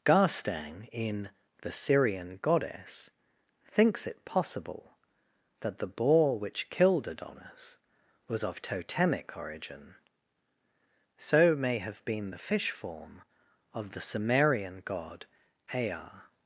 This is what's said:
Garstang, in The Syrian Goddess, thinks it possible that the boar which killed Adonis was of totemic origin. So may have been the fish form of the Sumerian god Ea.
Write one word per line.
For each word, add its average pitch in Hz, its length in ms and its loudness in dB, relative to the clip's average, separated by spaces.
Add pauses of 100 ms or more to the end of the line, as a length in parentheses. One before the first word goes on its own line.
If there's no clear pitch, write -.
Garstang, 101 880 2
in 104 380 -4 (320)
The - 100 -6
Syrian 98 720 0
Goddess, - 680 -2 (560)
thinks - 400 4
it - 180 -10
possible - 680 -4 (680)
that 104 180 -6
the 104 100 -4
boar 135 520 2
which - 320 -8
killed 180 360 4
Adonis - 680 -14 (500)
was 113 140 -2
of 92 200 -4
totemic 101 760 -2
origin. 78 600 -12 (1200)
So 160 400 6
may 127 220 0
have 101 260 -10
been 107 260 -4
the 95 80 -10
fish - 340 -2
form 80 520 -12 (500)
of 104 200 -8
the 92 80 -10
Sumerian 110 840 2
god 85 400 -8 (500)
Ea. 113 200 -2 (500)